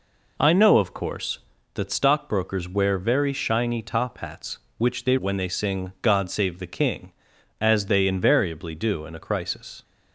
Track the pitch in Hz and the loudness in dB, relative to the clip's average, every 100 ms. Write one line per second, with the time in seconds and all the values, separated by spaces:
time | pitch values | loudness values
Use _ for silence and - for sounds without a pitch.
0 | _ _ _ _ 147 180 214 123 95 - | _ _ _ _ 2 6 6 6 4 -4
1 | 82 95 - - _ _ _ - 95 - | -6 -4 -8 -10 _ _ _ -6 -4 0
2 | 139 147 - 104 90 95 87 95 98 95 | 2 2 0 -2 0 -4 -2 0 2 0
3 | 98 135 143 135 - 113 120 120 110 117 | 0 0 0 -4 -2 0 0 -4 -2 -4
4 | 123 - 156 - - - _ _ 120 - | -4 -6 -12 -10 -14 -14 _ _ 0 0
5 | - 131 98 98 92 - 101 95 92 - | 0 0 0 -2 -2 -2 -2 -2 -6 -2
6 | 113 101 92 - 95 87 90 - 143 78 | 2 2 0 -2 -2 -2 -12 -2 -2 -2
7 | 95 _ _ _ _ _ 110 110 98 98 | -12 _ _ _ _ _ 2 2 2 2
8 | 95 95 113 143 92 80 85 80 110 82 | 2 2 2 2 0 -4 -8 -4 -2 -2
9 | 78 82 - 101 85 113 - - _ _ | -6 -12 -4 -4 -4 -10 -12 -20 _ _
10 | _ | _